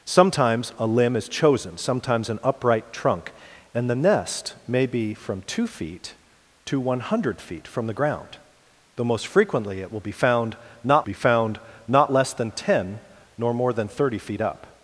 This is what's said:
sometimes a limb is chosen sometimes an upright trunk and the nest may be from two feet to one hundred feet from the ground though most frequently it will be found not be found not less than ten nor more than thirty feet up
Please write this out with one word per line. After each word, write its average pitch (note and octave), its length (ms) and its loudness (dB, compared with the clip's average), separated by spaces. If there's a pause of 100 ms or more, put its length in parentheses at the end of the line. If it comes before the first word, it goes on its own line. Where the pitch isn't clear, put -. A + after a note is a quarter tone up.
sometimes C3+ 720 4
a A2+ 80 0
limb A#2+ 300 4
is G#2+ 140 -2
chosen A#2 480 2
sometimes B2 520 -2
an G#2+ 140 -4
upright A#2 480 0
trunk G2 400 -2 (420)
and A#2+ 160 -2
the A#2+ 60 0
nest C#3+ 600 -2 (120)
may B2+ 180 2
be A#2 280 -4
from G2+ 300 -8
two - 240 -4
feet - 480 -12 (500)
to C#3 140 -2
one B2+ 200 0
hundred D#3 400 -2
feet - 280 -12
from A2+ 200 -6
the A2+ 60 -4
ground A#2+ 440 -4 (580)
though B2 80 -4
most A#2 240 0
frequently A2 540 0
it F#2 100 -10
will G#2+ 80 -8
be G2+ 120 -8
found A#2 460 2 (260)
not C#3+ 240 4
be G2+ 120 -6
found A2+ 480 2 (260)
not C#3 240 4
less C3 220 2
than A2+ 180 -4
ten G#2+ 480 -2 (380)
nor A#2+ 160 0
more B2 200 0
than G#2+ 140 -2
thirty B2+ 300 -2
feet G2+ 240 -6
up - 260 -4 (160)